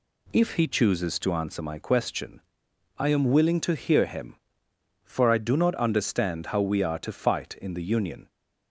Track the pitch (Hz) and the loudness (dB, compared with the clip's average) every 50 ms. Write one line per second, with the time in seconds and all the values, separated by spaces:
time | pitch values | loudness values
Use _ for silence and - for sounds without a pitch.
0 | _ _ _ _ _ - - 220 233 - - - 165 143 - - 123 101 92 85 | _ _ _ _ _ -2 0 0 0 2 2 0 0 0 2 2 4 4 4 2
1 | 90 82 - - - 95 87 82 80 78 - - 78 76 76 76 - - 127 123 | 0 -4 -4 -2 -2 -2 -2 -2 -4 -6 -6 -8 -6 -6 -8 -8 -2 0 0 0
2 | - - - - - 55 57 - _ _ _ _ _ _ _ _ _ _ _ - | 0 -2 -8 -8 -10 -10 -14 -20 _ _ _ _ _ _ _ _ _ _ _ -4
3 | - 147 147 143 139 123 135 151 160 165 170 170 - - 165 - - - 160 127 | -2 0 0 2 2 4 4 4 4 4 2 0 0 -2 -4 -4 0 2 2 2
4 | 95 - - 80 60 58 - _ _ _ _ _ _ _ _ _ _ _ _ _ | 2 0 -4 -10 -10 -12 -16 _ _ _ _ _ _ _ _ _ _ _ _ _
5 | _ _ - - 127 117 117 110 110 110 127 160 175 175 - - 120 117 101 107 | _ _ 0 2 4 4 4 2 2 0 0 2 2 0 0 0 -2 0 0 0
6 | 98 - - - 110 92 85 80 82 - - 104 101 98 104 98 95 82 82 82 | -2 -2 -2 -2 -2 -2 -2 -6 -6 -4 -2 0 0 2 0 0 0 0 -2 -4
7 | - 113 104 - - 123 98 76 69 _ - - - 95 87 87 85 90 117 117 | -6 -8 -10 -2 0 0 0 0 -6 _ -16 -12 -10 -8 -6 -6 -2 0 0 0
8 | 101 85 65 60 - _ _ _ _ _ _ _ _ _ | 0 -2 -6 -10 -16 _ _ _ _ _ _ _ _ _